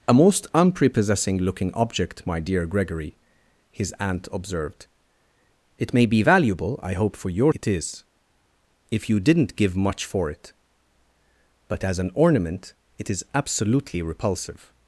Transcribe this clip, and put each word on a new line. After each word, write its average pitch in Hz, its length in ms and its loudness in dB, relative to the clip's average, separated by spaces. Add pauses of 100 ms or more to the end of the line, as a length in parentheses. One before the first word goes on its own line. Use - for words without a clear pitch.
"A 123 60 6
most 175 400 6
unprepossessing 117 840 2
looking 92 340 -2
object, - 540 -4
my 85 120 -2
dear 85 260 -2
Gregory," 82 500 -4 (540)
his - 300 -6
aunt 92 320 -4
observed. 90 560 -8 (880)
"It - 160 -4
may 120 120 6
be 110 180 2
valuable 113 600 2
I 95 100 -6
hope 98 220 -2
for - 140 -8
your 107 240 2
it - 140 -6
is, 92 360 -4 (880)
if - 180 -4
you 107 100 2
didn't 139 360 2
give 95 200 0
much 98 300 0
for 87 240 -4
it - 240 -14 (1160)
but 87 140 -4
as 95 160 -2
an 92 140 -2
ornament 120 600 0 (240)
it - 120 -8
is 101 140 -4 (100)
absolutely 117 680 -2
repulsive." 82 720 -6 (140)